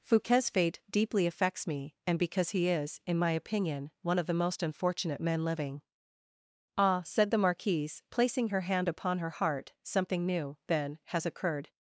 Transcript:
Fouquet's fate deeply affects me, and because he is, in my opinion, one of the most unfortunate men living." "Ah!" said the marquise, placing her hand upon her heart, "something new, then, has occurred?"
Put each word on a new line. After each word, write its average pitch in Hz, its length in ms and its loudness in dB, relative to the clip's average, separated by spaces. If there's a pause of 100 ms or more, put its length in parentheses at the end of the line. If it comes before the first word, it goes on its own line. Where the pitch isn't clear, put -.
Fouquet's 240 480 4
fate 175 400 0
deeply 208 360 2
affects 180 400 0
me, 139 300 -6 (120)
and 170 100 2
because 170 340 0
he 175 160 2
is, 156 380 -2
in 170 140 0
my 170 120 2
opinion, 160 600 -2 (100)
one 175 160 0
of 170 80 0
the 170 80 -2
most 175 300 0
unfortunate 165 580 -2
men 165 220 0
living." 151 380 -4 (960)
"Ah!" 190 260 4
said 214 260 2
the 220 80 2
marquise, 180 720 0
placing 240 400 0
her 190 120 0
hand 180 260 0
upon 185 320 -2
her 165 100 -2
heart, 156 440 -2 (100)
"something 180 420 -2
new, 160 320 -2 (100)
then, 151 380 -2
has 165 200 -4
occurred?" 160 440 -4 (200)